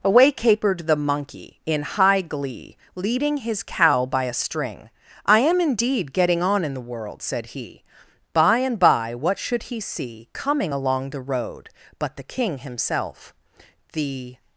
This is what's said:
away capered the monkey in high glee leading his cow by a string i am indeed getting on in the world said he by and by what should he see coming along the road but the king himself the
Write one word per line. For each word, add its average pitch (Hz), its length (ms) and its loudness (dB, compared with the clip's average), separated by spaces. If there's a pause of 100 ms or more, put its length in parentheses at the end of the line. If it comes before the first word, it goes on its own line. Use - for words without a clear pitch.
away 240 280 6
capered 202 560 0
the 156 80 4
monkey 143 720 -4
in 151 160 -2
high 196 400 2
glee 135 520 -8 (200)
leading 247 420 -2
his 226 260 -4
cow 139 440 2
by 131 180 -2
a 123 100 -4
string 117 540 -6 (380)
i 214 140 6
am 339 200 2
indeed 240 540 0
getting 175 280 2
on 196 220 2
in 143 80 -4
the 127 160 -8
world 113 340 -8
said 117 260 -4
he - 360 -12 (480)
by 175 280 6
and 254 200 -2
by 120 340 6
what 151 240 0
should - 260 -4
he 233 140 -8
see 117 540 -8
coming 254 420 -2
along 135 380 0
the 135 120 -6
road 120 480 -4 (280)
but - 180 -6
the 196 60 -10
king 185 380 -2
himself 123 760 -6 (600)
the 135 440 -4 (180)